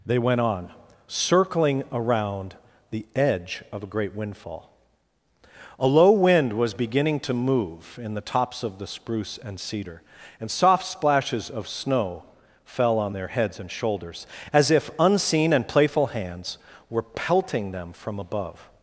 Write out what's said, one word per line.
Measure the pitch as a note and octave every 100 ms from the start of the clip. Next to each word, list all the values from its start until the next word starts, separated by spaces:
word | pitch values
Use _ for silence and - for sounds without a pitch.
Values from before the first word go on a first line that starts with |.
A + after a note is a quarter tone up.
They | - B2
went | A#2+ A#2+
on, | A#2 F#2+ F2 - - _ _
circling | - - F3+ F#3 E3+ D3+ C3+ C3+
around | B2 A#2 A2+ G#2 G2 F#2+ - _ _ _
the | A2 -
edge | - C#3+ F#2+ F2 - -
of | G#2
a | G2
great | G2+ G2+
windfall. | G2+ G#2+ F#2+ - E2 - _ _ _ _ _ _ _ _ - - -
A | C3
low | D3 F#3
wind | G#3+ F#3 F3 C3
was | G#2+ A#2
beginning | G2 A#2 C3 D#3 D3
to | -
move | B2 B2+ C3 F2+ E2 - -
in | A2+
the | G#2
tops | - B2+ A#2+ -
of | A2+ F#2+
the | G2
spruce | - - A2+ G2+ -
and | G#2+ F#2+
cedar, | - G#2+ F2+ E2+ _ - - -
and | A2+
soft | - F#3 F#3
splashes | - - D3 C#3 C3 A#2 -
of | A2+ G2
snow | - C3+ C3 F#2+ F2 - _ _ _
fell | - - A#2+ A2+
on | G#2
their | G2 F#2
heads | B2 G#2+ F2
and | F2+
shoulders, | - A2+ G2+ E2+ - - - -
as | D3 C3+
if | D#3 - -
unseen | F3 G3+ - D#3+ D#3+
and | C#3+ A2+
playful | D3 D3 D#3 C3+
hands | A#2 F2+ F2 F2+ - - - _
were | A#2
pelting | - - - F3+ F#3 B2+ G2
them | F#2 F2
from | F2 - G2+
above. | F#2 G#2 F2 D#2+ - _